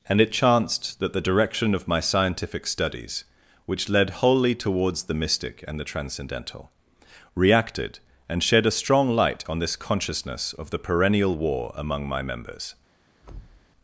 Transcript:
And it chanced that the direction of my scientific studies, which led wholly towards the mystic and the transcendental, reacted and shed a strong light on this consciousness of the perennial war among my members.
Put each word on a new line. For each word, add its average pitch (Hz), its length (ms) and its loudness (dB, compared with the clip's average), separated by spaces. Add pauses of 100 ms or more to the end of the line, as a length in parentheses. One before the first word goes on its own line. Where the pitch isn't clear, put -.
And 101 120 2
it 110 120 6
chanced - 680 2
that 95 140 -2
the 95 80 0
direction 101 540 2
of 90 120 -6
my 85 120 2
scientific 90 680 -2
studies, 62 560 -4 (420)
which 92 240 -4
led 98 320 2
wholly 127 340 4
towards 92 480 0
the - 100 -4
mystic 78 540 -4
and 76 120 -8
the 73 60 -6
transcendental, 67 880 -10 (640)
reacted 95 640 2 (280)
and 87 160 -2
shed 113 220 4
a 110 60 4
strong 135 440 2
light 85 340 2
on 80 100 -2
this 82 160 -2
consciousness - 760 -4
of - 180 -12
the 87 80 -4
perennial 95 580 2
war 69 400 -2
among 71 320 -4
my 67 140 -4
members. 60 540 -10 (1080)